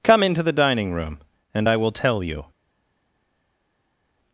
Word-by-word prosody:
Come 225 Hz, -2 st, +7 dB
into 175 Hz, -3 st, +1 dB
the 165 Hz, -1 st, 0 dB
dining 130 Hz, -, +1 dB
room, 80 Hz, -2 st, -7 dB, 0.3 s
and 105 Hz, +1 st, 0 dB
I 115 Hz, -, +4 dB
will 110 Hz, 0 st, 0 dB
tell 115 Hz, -3 st, -1 dB
you.' 80 Hz, -4 st, -8 dB
110 Hz, 140 wpm, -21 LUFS, 90-150 Hz, 0.3 s, Come